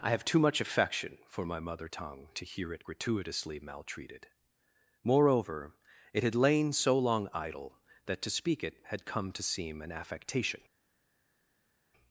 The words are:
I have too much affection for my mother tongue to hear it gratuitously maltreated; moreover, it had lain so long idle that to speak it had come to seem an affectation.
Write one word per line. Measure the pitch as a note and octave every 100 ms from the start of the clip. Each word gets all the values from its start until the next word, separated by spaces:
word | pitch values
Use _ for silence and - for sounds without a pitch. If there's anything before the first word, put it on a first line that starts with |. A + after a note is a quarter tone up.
I | A2
have | A#2
too | - E3
much | D3+ -
affection | G#2+ - G2 - - C#2 -
for | -
my | E2+ E2
mother | E2 E2
tongue | D#2+ - D#2 C#2 C#2+
to | -
hear | F2+ - E2+
it | E2
gratuitously | - D#2+ - A2 E2+ - D#2+ D2+
maltreated; | D2 C#2+ - - - - - _ _ _ _ _ _ _
moreover, | A2+ C3+ D3 B2+ F2+ D#2 D2 _ _ - -
it | A2
had | A#2
lain | A#2 C3+ D3+ D3+
so | C#3 C#3 C3
long | B2 A2 G2+
idle | E2+ D#2+ C#2+ C#2 _ _ -
that | - F#2
to | -
speak | - E3+ D#3
it | D#2+ - -
had | G#2
come | - A#2 F#2+
to | -
seem | - - E2 D2+
an | D#2
affectation. | E2 E2+ E2 - C3 - - _ _ _ _ _ _ _ _ _ _ _ _ _ _ _